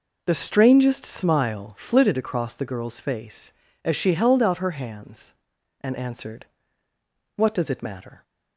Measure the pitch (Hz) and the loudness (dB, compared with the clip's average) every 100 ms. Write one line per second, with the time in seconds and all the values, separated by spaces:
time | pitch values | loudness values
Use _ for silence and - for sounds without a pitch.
0 | _ _ - 165 - 208 226 269 269 262 | _ _ -4 -2 0 6 8 8 6 0
1 | - - 180 156 120 107 101 - - 247 | -8 -4 0 2 0 -4 -12 -18 2 4
2 | 240 127 - 123 117 - 127 123 117 - | 4 0 -4 -4 -4 -6 -6 -4 -6 -6
3 | - 117 110 - - _ _ _ - 151 | -6 -6 -8 -20 -20 _ _ _ -4 0
4 | 196 160 233 262 214 175 180 147 123 104 | 0 2 2 4 2 0 -4 -4 -8 -10
5 | 110 110 - _ _ _ _ _ 135 127 | -16 -20 -20 _ _ _ _ _ -8 -6
6 | 127 120 113 110 - _ _ _ _ _ | -6 -8 -12 -14 -20 _ _ _ _ _
7 | _ _ _ - 214 214 160 127 113 95 | _ _ _ 0 0 0 -2 -4 -6 -10
8 | - - _ _ _ | -16 -20 _ _ _